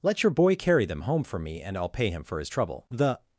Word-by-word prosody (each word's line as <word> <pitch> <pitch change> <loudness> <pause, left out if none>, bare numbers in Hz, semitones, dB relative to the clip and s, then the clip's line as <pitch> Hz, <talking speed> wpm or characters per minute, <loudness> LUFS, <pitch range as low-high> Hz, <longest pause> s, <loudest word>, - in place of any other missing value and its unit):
Let 200 +4 +2
your 215 - +6
boy 185 +3 +5
carry 175 -2 +3
them - - -7
home 155 +3 0
for 100 - -7
me 80 0 -8
and 95 0 -7
I'll 90 -1 -3
pay 120 -4 -1
him 85 -5 -8
for - - -7
his - - -7
trouble. - - -3
The 130 0 +1
130 Hz, 285 wpm, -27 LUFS, -, -, your